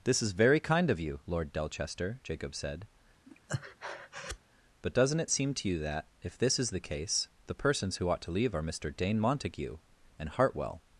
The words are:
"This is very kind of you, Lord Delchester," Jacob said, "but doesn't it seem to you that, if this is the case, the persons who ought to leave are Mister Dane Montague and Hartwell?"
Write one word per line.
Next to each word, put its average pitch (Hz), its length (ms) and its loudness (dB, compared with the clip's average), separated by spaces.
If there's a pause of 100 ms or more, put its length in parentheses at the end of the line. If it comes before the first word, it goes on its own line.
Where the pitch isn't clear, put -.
"This 131 200 4
is 107 80 0
very 117 280 8
kind 165 300 4
of 92 100 4
you, 73 280 -2
Lord 85 260 -2
Delchester," 87 680 -2
Jacob 76 320 -6
said, 80 320 -6 (2000)
"but 90 100 -2
doesn't 139 260 4
it - 120 -2
seem 139 260 0
to - 140 -2
you 87 100 2
that, 76 300 -4 (120)
if - 160 -6
this 127 220 2
is 120 120 0
the 92 120 -4
case, - 460 -4 (180)
the 95 80 -6
persons 120 420 0
who 90 120 0
ought 85 140 2
to 85 100 -6
leave 107 200 2
are 78 100 -2
Mister 80 280 -4
Dane 101 300 0
Montague 90 560 -2 (420)
and 78 120 -4
Hartwell?" 73 520 0 (160)